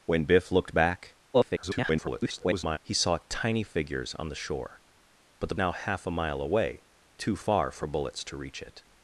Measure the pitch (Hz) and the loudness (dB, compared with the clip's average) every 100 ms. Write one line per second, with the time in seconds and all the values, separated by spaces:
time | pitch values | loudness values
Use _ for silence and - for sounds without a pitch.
0 | - 82 76 90 - 90 - 85 82 90 | 2 0 6 4 6 2 2 2 4 2
1 | - - _ 123 - 90 - - - 80 | -10 -20 _ 2 4 0 -2 -2 2 0
2 | - - - - 92 95 85 78 - - | 0 -4 -4 -2 0 0 -2 -4 -2 0
3 | 92 82 - - 113 113 104 87 73 67 | 2 0 -2 -2 0 0 -2 -4 -2 -4
4 | 62 - 78 71 - 69 - - _ _ | -6 -6 -6 -6 -6 -6 -6 -12 _ _
5 | _ _ _ _ 92 87 92 - - 95 | _ _ _ _ -4 0 0 -2 -4 -4
6 | 92 85 80 69 71 104 78 58 _ _ | -2 -2 -2 -2 0 2 2 -4 _ _
7 | _ - - 95 - 101 67 - 80 76 | _ -6 -4 -2 2 2 2 -4 -4 -2
8 | 67 - - 71 67 - 92 - _ - | -4 -6 -10 -10 -10 -12 -14 -18 _ -20